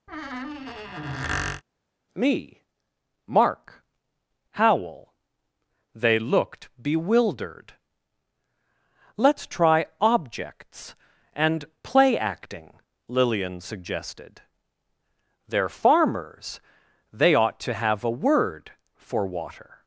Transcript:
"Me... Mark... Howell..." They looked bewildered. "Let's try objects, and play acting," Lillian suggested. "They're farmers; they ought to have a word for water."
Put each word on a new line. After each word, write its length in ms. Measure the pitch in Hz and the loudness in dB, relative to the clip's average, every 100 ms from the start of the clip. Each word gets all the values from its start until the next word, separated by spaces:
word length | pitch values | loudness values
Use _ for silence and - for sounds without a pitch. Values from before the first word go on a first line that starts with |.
| - 311 285 254 277 294 269 226 202 180 147 131 131 50 - 50 _ _ _ _ _ 170 | -14 -14 -10 -10 -10 -12 -12 -14 -14 -12 -10 -8 -4 -4 -4 -8 _ _ _ _ _ -2
"Me... 480 | 262 190 71 _ _ _ _ _ _ _ - | 0 0 -4 _ _ _ _ _ _ _ 0
Mark... 560 | 160 233 - - - _ _ _ _ _ _ _ | 4 4 0 -14 -20 _ _ _ _ _ _ _
Howell..." 640 | - 226 151 87 71 - _ _ _ _ _ _ _ _ | 2 2 2 -2 -12 -20 _ _ _ _ _ _ _ _
They 240 | 113 117 110 | 0 2 2
looked 500 | 113 185 - - - _ | 2 0 0 -8 -20 _
bewildered. 920 | 127 160 170 233 226 117 90 80 - _ _ _ _ _ _ _ _ _ _ _ _ _ _ - | -2 -2 2 2 2 -2 -10 -10 -20 _ _ _ _ _ _ _ _ _ _ _ _ _ _ 2
"Let's 300 | 262 302 - | 2 2 -8
try 400 | - 165 160 - _ | 2 4 4 0 _
objects, 960 | 220 233 135 - 76 _ - - - - _ _ _ | 2 2 -2 -10 -10 _ -20 -18 -18 -20 _ _ _
and 320 | - 156 160 - _ | -2 0 0 -6 _
play 340 | - 269 269 233 | 0 4 4 2
acting," 600 | 107 87 - 87 80 - _ _ - | -4 -6 -14 -16 -16 -20 _ _ -4
Lillian 520 | 127 123 107 92 90 | 2 2 2 -4 -6
suggested. 800 | - 101 87 87 - - 78 - _ _ _ _ _ _ _ _ _ _ _ | -10 -12 -6 -8 -8 -16 -18 -20 _ _ _ _ _ _ _ _ _ _ _
"They're 220 | 107 95 | 0 0
farmers; 920 | - 240 320 285 104 78 - - - _ _ _ _ _ | 2 4 4 2 -2 -10 -16 -16 -16 _ _ _ _ _
they 240 | 110 165 139 | 0 4 4
ought 240 | 110 - | 2 0
to 140 | - | -6
have 300 | 104 113 107 | -2 0 0
a 60 | 117 | -2
word 640 | 120 226 302 107 78 - _ _ _ | -2 0 2 0 -6 -18 _ _ _
for 320 | - 117 98 | -6 -2 -2
water." 480 | 90 80 - - - | -4 -8 -14 -20 -20